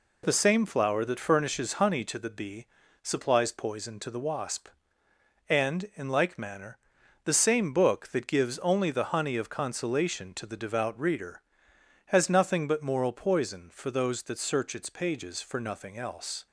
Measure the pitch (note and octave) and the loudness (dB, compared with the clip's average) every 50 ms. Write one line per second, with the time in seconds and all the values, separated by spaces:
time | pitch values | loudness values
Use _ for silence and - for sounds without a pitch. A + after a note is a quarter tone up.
0 | _ _ _ _ - D#3+ C3+ - - G3+ G#3+ A3+ A3 - - B2+ G#2+ G#2 G#2 G#2+ | _ _ _ _ -2 0 0 4 4 4 4 4 2 0 2 2 2 4 2 0
1 | A#2 A#2 B2 A#2+ - - E3 D3+ D3+ C3+ - - B2+ A2 - - G3+ G#3 F3+ C3 | 0 -2 -4 -4 4 4 4 4 4 0 -2 -4 -4 -4 0 2 2 2 2 -2
2 | G#2+ - - A#2 G#2+ A2+ G#2+ G#2 G#2 G2+ G2+ A2 - _ _ _ _ _ _ _ | -4 -4 -8 -8 -8 -8 -8 -8 -10 -8 -10 -14 -16 _ _ _ _ _ _ _
3 | _ - - C#3 - D3 B2+ A#2 A#2+ A2+ - - - A2+ G#2 G#2+ - A#2 A2 G2+ | _ -4 -4 -2 2 4 6 6 6 2 -2 -4 -6 -6 -6 -6 -10 -10 -10 -10
4 | - B2 A2+ A#2+ C3 D3+ D#3 C3 G2+ F#2 - - _ - _ _ _ _ _ _ | -10 -8 -8 -6 -4 -4 -4 -4 -4 -6 -6 -8 _ -18 _ _ _ _ _ _
5 | _ _ _ _ _ _ _ _ _ - D#3 C#3+ C3+ C3+ D#3 F3+ G3 G#3 _ - | _ _ _ _ _ _ _ _ _ 2 2 2 4 2 -2 -4 -6 -8 _ -10
6 | C#3 C3+ C3 C#3 E3+ F3+ - - A2 G2+ G2+ G2 G2 A2 A#2+ _ _ _ _ _ | -6 0 2 2 2 2 -2 -10 -10 -10 -10 -12 -14 -16 -16 _ _ _ _ _
7 | _ _ _ _ _ E3 D3+ - - A3 A#3 A#3+ G#3 D3+ B2+ E3 F#3 C3+ G2+ - | _ _ _ _ _ 0 2 4 4 4 4 4 2 2 4 6 6 6 4 2
8 | - - - C3 - - - C#3 C3 A#2+ C3 C3+ - F3+ F#3 G3+ G3 E3 C3 B2 | -4 -4 -4 -4 -2 2 2 2 2 2 -2 -2 2 2 2 2 2 0 0 -2
9 | G#2+ - - E3 D3+ C#3+ B2+ A#2 G#2+ - - - D3 B2+ A#2 - - A#2 B2 C#3+ | -2 0 0 0 0 0 -2 -2 -4 -4 -4 -4 -4 -4 -4 -4 -2 0 0 0
10 | F3 F3 - - G2 F#2 F#2 - - G#2 A2+ G2+ A2+ G#2 A2 A2+ A2 A2+ G#2+ G#2+ | 0 0 -4 -8 -10 -12 -12 -12 -10 -10 -10 -8 -6 -2 0 0 0 0 -2 -2
11 | C#3+ F3 E3 A#2 F#2 F2 F2 - _ _ _ _ _ _ _ _ _ _ _ _ | -2 -2 -2 -2 -6 -10 -12 -16 _ _ _ _ _ _ _ _ _ _ _ _
12 | _ - - F#3 F3 - F3+ F#3 F#3 - F#3 E3+ D3+ C#3+ D#3 D3+ D3 C#3 C3+ C3 | _ 4 4 4 4 6 4 4 4 4 0 0 2 0 0 0 0 0 0 2
13 | B2+ B2 A#2+ - - G3 F#3 E3+ B2+ - G2+ F2+ F2 E2+ - - - C3+ A#2+ C3 | 2 0 -2 -2 0 2 2 2 2 -2 -6 -12 -16 -18 -20 -6 -6 -2 0 0
14 | B2+ B2 B2 A2+ - - A#2 - - - - C#3 B2 - - - - - _ - | 0 0 0 -4 -4 -8 -6 -6 -2 0 0 0 0 -2 -8 -10 -10 -12 _ -4
15 | F3+ F3 D#3+ B2+ - F2+ F2 - - - - B2+ A#2 G#2+ G2 - - G2 G2 A2+ | -2 -2 -2 -4 -8 -10 -10 -10 -10 -6 -6 -4 -4 -4 -6 -8 -10 -12 -10 -8
16 | B2 A2 E2 E2 - - - - - _ | -8 -8 -8 -8 -10 -10 -10 -10 -10 _